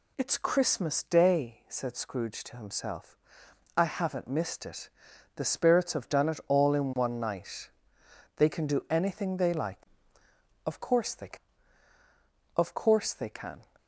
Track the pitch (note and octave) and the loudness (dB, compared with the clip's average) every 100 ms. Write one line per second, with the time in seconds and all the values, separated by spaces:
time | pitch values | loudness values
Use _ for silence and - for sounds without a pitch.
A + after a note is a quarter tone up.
0 | _ - B3+ - - - B3+ - E3 - | _ -8 -4 -4 0 2 2 0 -2 -4
1 | - E3+ F3+ F3 A#2 A2 _ - C3 - | 4 6 6 4 -2 -12 _ -8 -6 -8
2 | - B2+ A2+ - - A#2+ G#2 - A2+ E2 | -6 -4 -4 -6 -12 -12 -10 -6 -6 -6
3 | - _ _ - - _ _ - E3 - | -10 _ _ -20 -20 _ _ 0 0 0
4 | E3 C3 - C#3+ E3+ - F2 - - _ | -2 -2 -2 -2 -2 -8 -12 -12 -16 _
5 | - - _ - - - E3 F3 F3 D3 | -20 -20 _ -6 -4 4 6 6 4 -6
6 | - C#3 D3+ D#3+ - C#3+ C#3+ C#3+ C#3 B2+ | 0 0 0 -2 0 4 4 2 0 0
7 | B2 A#2+ A2+ G2 - - - _ _ _ | -2 -2 -4 -6 -10 -16 -16 _ _ _
8 | _ - _ - D#3 D#3+ D3 C#3+ - D#3+ | _ -20 _ 2 2 2 0 0 0 0
9 | F#3+ - F#3+ F#3 F3 E3+ G#2 - _ _ | 0 -4 -6 0 0 0 -4 -8 _ _
10 | _ _ _ _ _ _ - - - B3 | _ _ _ _ _ _ -10 -8 -2 0
11 | - - - - _ _ _ _ _ _ | 0 -10 -14 -16 _ _ _ _ _ _
12 | _ _ _ _ _ - E3+ - - A3 | _ _ _ _ _ -2 -2 0 2 4
13 | - - A2+ - F2+ D2+ - _ | 2 -8 -8 -8 -12 -12 -20 _